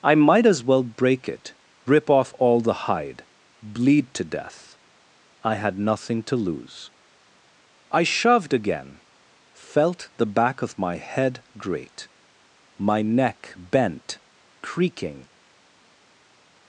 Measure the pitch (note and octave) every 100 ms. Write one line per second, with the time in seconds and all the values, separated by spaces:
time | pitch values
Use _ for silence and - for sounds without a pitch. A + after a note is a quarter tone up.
0 | - D#3 D3+ G3 A#3 D#3+ A#2+ C3 B2 A2
1 | B2+ C3 - - - _ _ _ - D3
2 | D3+ C#3 B2+ - B2 A#2+ A2+ F#2 - F2+
3 | C#2+ B1+ - _ _ _ G#2+ G#2+ B2+ D3
4 | B2+ - E2 D2+ - - - - _ _
5 | _ _ _ _ A2 G#2+ G#2 F#2 G#2+ G#2+
6 | - A2+ - B2+ F#2+ D2 A#1 - - _
7 | _ _ _ _ _ _ _ _ _ D3+
8 | E3+ - A#3 A#3+ D#3 B2+ G#2 D#2 C#2 C#2
9 | _ _ _ _ _ _ - D3 D#3+ F3+
10 | - - A2 G2+ A#2+ C3+ A#2+ - F2+ F2
11 | - - C3+ B2+ _ G2+ G2 D2+ B1+ -
12 | - _ _ _ _ _ _ - G2+ G#2+
13 | G#2+ A#2+ B2 - - - F2+ C3+ A2 D2
14 | - - _ _ _ _ - - F3+ -
15 | F2 C#2 B1+ _ _ _ _ _ _ _
16 | _ _ _ _ _ _